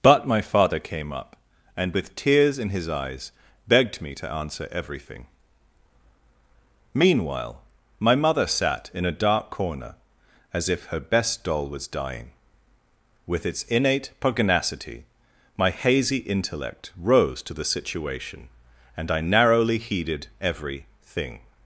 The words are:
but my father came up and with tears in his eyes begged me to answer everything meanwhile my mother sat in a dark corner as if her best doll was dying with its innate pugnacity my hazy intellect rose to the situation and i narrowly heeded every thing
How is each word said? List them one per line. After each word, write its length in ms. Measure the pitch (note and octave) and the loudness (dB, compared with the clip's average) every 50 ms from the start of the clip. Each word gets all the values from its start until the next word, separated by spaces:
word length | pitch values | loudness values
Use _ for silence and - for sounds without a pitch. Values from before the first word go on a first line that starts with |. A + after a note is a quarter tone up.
but 260 | - C#3 C#3+ - - | 10 10 8 8 6
my 140 | C#3 A2+ G#2+ | 0 0 0
father 380 | G2 - - G2+ F#2+ F2 E2 D#2 | 0 2 4 4 4 4 2 -4
came 340 | - - F2 D#2 D2 D2 C#2 | -6 -8 -8 -8 -8 -8 -8
up 220 | C2 - _ - _ _ _ _ _ _ _ _ | -10 -12 _ -20 _ _ _ _ _ _ _ _
and 160 | - F#2 F#2 E2 | -4 -4 -2 -2
with 220 | G2 F#2 - _ | -4 -4 -4 _
tears 420 | - - C#3+ C#3+ D3 D3 D3 C3+ | -4 0 4 4 6 4 4 2
in 120 | C#3 A2+ G2+ | -2 -6 -4
his 200 | G#2 F#2 E2 E2 | -4 -4 -4 -4
eyes 420 | D#2 C#2 C2+ C2 C2 C2 - - _ _ _ _ _ _ _ | -4 -4 -4 -6 -10 -12 -14 -18 _ _ _ _ _ _ _
begged 340 | - A2+ B2+ C3 G#2 - - | 4 4 4 4 2 -4 -10
me 140 | E2+ C#2+ C2+ | -10 -10 -10
to 160 | - - A#1 | -10 -10 -8
answer 360 | D#2 D#2 D2+ D2+ - - D#2+ - | -6 -6 -6 -6 -8 -10 -10 -6
everything 560 | - F2 D#2+ - D2 C#2 - - G#1+ G#1 - _ _ _ _ _ _ _ _ _ _ _ _ _ _ _ _ _ _ _ _ _ _ _ _ _ _ _ _ _ _ _ _ _ _ | -6 -8 -6 -6 -10 -12 -10 -16 -18 -18 -18 _ _ _ _ _ _ _ _ _ _ _ _ _ _ _ _ _ _ _ _ _ _ _ _ _ _ _ _ _ _ _ _ _ _
meanwhile 680 | C3 E3 F#3+ E3+ A#2+ F2 D2 C2+ B1+ A#1 A#1 A#1+ - _ _ _ _ _ _ _ _ | 4 4 6 6 4 0 -2 -4 -6 -6 -8 -12 -16 _ _ _ _ _ _ _ _
my 160 | G#2+ A2+ B2 | 4 4 4
mother 320 | C#3 D3+ D#3 D#3 D3+ G2+ | 4 4 2 2 2 0
sat 420 | - - - G2 D#2 C2 - - - - | 0 0 0 0 0 0 -2 -8 -12 -6
in 100 | F2+ F2 | -2 -2
a 60 | F2 | -2
dark 400 | D#2 - G#2+ G#2 G#2+ G#2+ - - | -2 0 2 2 2 2 -2 -6
corner 420 | - - G2 F2 D2+ C2+ A#1+ A1+ - _ _ _ _ _ _ _ _ _ _ _ - | -6 -6 -4 -4 -4 -8 -12 -14 -16 _ _ _ _ _ _ _ _ _ _ _ -6
as 140 | F2 D#2+ | -4 -2
if 200 | E2+ F2+ E2+ - | -2 -2 -4 -4
her 120 | - - D#2+ | -8 -8 -8
best 440 | C#2+ - A2+ A#2 A2+ - - - _ | -4 0 0 2 2 0 -6 -4 _
doll 240 | F2+ D#2 D2 C#2+ | -2 -2 -2 -2
was 200 | C#2 C#2+ C#2 - | -6 -8 -10 -10
dying 440 | - - D2+ C2+ C2+ B1+ A#1 A#1+ B1+ _ _ _ _ _ _ _ _ _ _ _ _ _ _ _ _ _ _ _ | -8 -8 -8 -8 -8 -10 -12 -14 -18 _ _ _ _ _ _ _ _ _ _ _ _ _ _ _ _ _ _ _
with 180 | - F2 E2 - | -4 -4 -2 -2
its 160 | F2 D#2+ - - | -4 -6 -6 -4
innate 460 | - A#2 A#2 C#3 C3+ C3+ C#3 C3+ - _ _ | -2 0 2 2 2 0 -2 -4 -10 _ _
pugnacity 880 | - C3 A#2+ B2 A2 F#2+ F2+ E2 - - D#2+ C#2+ - - A#1 A#1 - _ _ _ _ _ _ _ _ _ _ | -2 -2 0 2 2 2 2 2 0 -4 -8 -8 -12 -14 -14 -16 -18 _ _ _ _ _ _ _ _ _ _
my 140 | - F#2 F#2 | 0 0 0
hazy 480 | F2 - - B2+ B2+ C3+ B2+ - C3+ | 0 2 2 4 4 4 2 0 -2
intellect 720 | B2+ - - G2+ G2 F#2 - - D2 C2+ A1+ - _ - - _ | -4 -2 -2 -2 -2 -2 -4 -6 -6 -8 -8 -10 _ -20 -20 _
rose 460 | F2 E2+ G#2+ B2+ B2+ F#2 C#2 B1+ - - | -6 2 4 6 6 4 4 -2 -8 -12
to 100 | - E2 | -12 -8
the 100 | D2+ D2+ | -6 -4
situation 840 | - - - - - - E2+ D2+ C#2+ C2+ C2 - - - - - - - - _ - _ _ _ _ _ | -4 -4 -4 -6 -8 -8 -6 -6 -6 -8 -8 -10 -12 -14 -16 -20 -20 -20 -20 _ -20 _ _ _ _ _
and 140 | - D#2+ E2 | -8 -4 -2
i 100 | E2 D#2+ | -2 0
narrowly 560 | D#2+ E2+ G2+ A2 B2 A#2 A#2 A#2 A2+ A2+ A#2 | 0 2 4 6 6 6 6 4 4 2 0
heeded 500 | A2 A2+ - G#2+ F2+ E2 D#2+ D#2 C#2+ - - - _ | -2 -2 -4 -4 -2 -2 -2 -4 -6 -6 -14 -14 _
every 460 | G2 F2+ D#2+ D#2+ D2+ C#2+ C#2 C#2 - _ _ _ _ | -4 -4 -2 -2 -6 -8 -8 -10 -14 _ _ _ _
thing 360 | _ - F2 D2 B1+ A1+ - - _ _ _ _ | _ -6 -6 -6 -6 -10 -16 -20 _ _ _ _